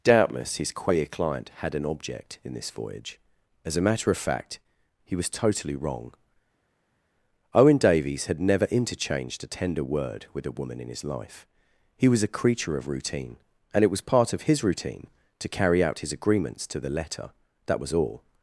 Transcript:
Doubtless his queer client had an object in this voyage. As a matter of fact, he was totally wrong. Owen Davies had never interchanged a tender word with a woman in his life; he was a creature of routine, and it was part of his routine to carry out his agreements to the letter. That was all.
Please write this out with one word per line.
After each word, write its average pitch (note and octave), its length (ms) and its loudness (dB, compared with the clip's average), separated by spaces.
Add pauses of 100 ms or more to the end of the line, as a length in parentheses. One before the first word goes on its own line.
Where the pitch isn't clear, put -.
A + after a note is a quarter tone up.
Doubtless E2+ 520 4
his D#2 160 -4
queer E2 340 0
client C#2+ 520 -4
had D#2 180 -6
an D2 100 -4
object - 580 -8
in C2 100 -10
this A#1 180 -10
voyage. G#1+ 480 -12 (440)
As D#2+ 140 -4
a E2+ 40 2
matter A2 280 2
of F2+ 80 2
fact, - 420 -6 (440)
he - 120 -6
was F2 140 -4
totally G2 460 -2
wrong. B1+ 380 -8 (1400)
Owen C#3 240 8
Davies D2 480 2
had E2 120 -2
never F#2+ 260 4
interchanged D2+ 800 -4
a - 40 -12
tender E2 360 -4
word C2 520 -4
with C#2 100 -8
a C#2+ 60 -6
woman B1 280 -10
in A#1+ 80 -10
his A#1+ 160 -12
life; C2+ 440 -10 (500)
he B2+ 100 4
was A#2+ 140 6
a G#2+ 160 0
creature A#2 400 0
of C2 100 -6
routine, C2+ 500 -6 (360)
and G#2 100 6
it G2+ 60 6
was - 220 -4
part A#2+ 200 4
of B2 120 -4
his D3+ 200 2
routine C#2 440 -2 (320)
to - 100 -6
carry F2+ 340 2
out - 180 -2
his D2 120 -6
agreements E2+ 540 0
to - 120 -8
the C2+ 120 -4
letter. D#2 400 -6 (340)
That B1 140 -2
was C#2 160 -4
all. B1+ 280 0 (200)